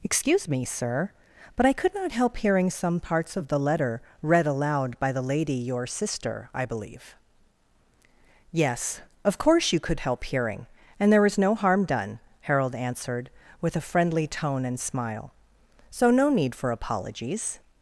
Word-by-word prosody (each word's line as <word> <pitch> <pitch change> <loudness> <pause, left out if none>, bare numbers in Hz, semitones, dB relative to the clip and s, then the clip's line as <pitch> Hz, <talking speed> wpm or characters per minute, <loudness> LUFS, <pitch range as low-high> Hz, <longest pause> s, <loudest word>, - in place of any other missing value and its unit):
"Excuse 350 +8 +3
me, 130 -3 -2
sir, 125 +11 -3 0.4
but 245 - +4
I 265 - +7
could 370 +7 0
not 380 -5 -4
help 245 -1 +1
hearing 190 -4 +3
some 175 -1 -1
parts 165 +1 -2
of 170 -8 -5
the 145 - +1
letter 140 -5 0 0.2
read 170 +1 +4
aloud 140 -3 -1
by 135 -1 +1
the 135 0 -3
lady 145 +3 -1
your 125 0 -3
sister, 125 - -4
I 130 - -1
believe" 115 -4 -10 1.4
"Yes. 145 -8 0 0.2
Of 205 -2 +3
course 330 - +5
you 170 - +3
could 165 -1 -3
help 125 -3 -3
hearing, 120 -3 -3 0.3
and 205 +1 +6
there 210 -1 +8
is 205 +1 +1
no 200 +2 +5
harm 195 -3 +3
done," 115 - -3 0.2
Harold 135 -3 +1
answered 125 0 -5 0.3
with 165 0 -1
a 165 - -4
friendly 170 -3 +2
tone 140 -4 -3
and 125 0 -4
smile. 115 -5 -5 0.6
"So 245 -2 +4
no 265 +4 +6
need 140 - +1
for 125 -2 -2
apologies." 115 - -5
150 Hz, 165 wpm, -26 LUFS, 125-195 Hz, 1.4 s, there